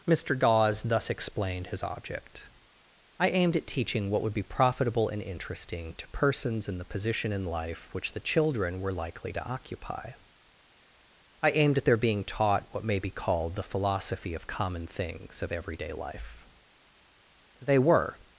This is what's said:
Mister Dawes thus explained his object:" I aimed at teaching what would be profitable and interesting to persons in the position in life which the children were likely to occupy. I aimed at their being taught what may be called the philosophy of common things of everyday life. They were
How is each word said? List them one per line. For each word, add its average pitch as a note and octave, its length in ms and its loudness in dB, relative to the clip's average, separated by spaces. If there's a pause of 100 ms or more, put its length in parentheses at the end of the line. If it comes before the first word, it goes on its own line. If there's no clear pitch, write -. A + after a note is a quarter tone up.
Mister D#3+ 260 4
Dawes A2+ 500 4
thus A2+ 260 2
explained F#2 580 0
his - 160 -4
object:" - 680 -8 (680)
I F#3 100 4
aimed F3 260 4
at - 120 0
teaching A2 420 0
what G2+ 140 2
would G#2+ 100 0
be G#2+ 80 -2
profitable A#2+ 680 2
and G#2 140 -4
interesting E2+ 760 -6
to - 100 -12
persons B2 600 0
in F#2 120 -4
the F2+ 120 -10
position A2 400 -2
in G2 140 -2
life E2 480 -6
which - 200 -4
the A2 60 -8
children G#2+ 640 0
were G2 120 -2
likely E2+ 400 -6
to F2 120 -4
occupy. - 680 -8 (1300)
I D#3 80 4
aimed D3 260 4
at B2+ 80 -2
their B2 120 6
being A2 260 0
taught G2+ 480 0
what G2+ 120 -6
may G#2+ 140 0
be F#2+ 140 -4
called E2+ 420 -2
the F#2+ 160 -6
philosophy G2 640 -2
of D#2+ 140 -8
common F2+ 400 -4
things - 560 -6
of F2+ 100 -4
everyday E2 400 -6
life. - 540 -10 (1120)
They C#3 180 4
were C3 420 4 (180)